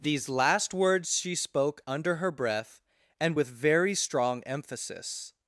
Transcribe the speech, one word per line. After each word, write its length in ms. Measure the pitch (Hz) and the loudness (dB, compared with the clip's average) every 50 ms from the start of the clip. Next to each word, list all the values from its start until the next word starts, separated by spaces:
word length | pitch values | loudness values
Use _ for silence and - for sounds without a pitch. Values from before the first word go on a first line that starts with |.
(These 260 | 131 151 151 135 120 | 0 0 0 0 -2
last 460 | 143 131 131 127 143 175 208 - - - | -2 0 2 4 4 4 2 0 -2 0
words 420 | 185 190 185 185 185 170 - - | 2 4 4 4 2 0 0 -2
she 200 | - - 180 175 | -2 -2 -2 -4
spoke 460 | - - - - 143 139 147 147 - _ | -4 -4 -2 0 2 2 2 0 -6 _
under 300 | - 135 151 156 175 170 | -6 -6 -2 0 -2 -2
her 160 | 151 185 185 | 0 -2 -4
breath, 500 | 151 - 127 113 107 107 113 - - - _ _ _ _ _ _ _ _ | -2 -2 -2 0 0 -2 -4 -8 -20 -20 _ _ _ _ _ _ _ _
and 180 | 156 170 165 | 0 2 2
with 140 | 151 143 123 | 2 0 0
very 460 | 123 113 131 151 156 165 180 202 196 | -2 0 2 4 4 4 4 2 0
strong 500 | - - - - 135 123 123 123 123 - | -2 -4 -2 0 0 2 0 0 -4 -6
emphasis.) 880 | - 131 147 139 - 127 113 - - - - - - - - - - _ _ _ | -8 -8 -8 -8 -10 -10 -10 -10 -10 -12 -12 -10 -12 -12 -12 -12 -16 _ _ _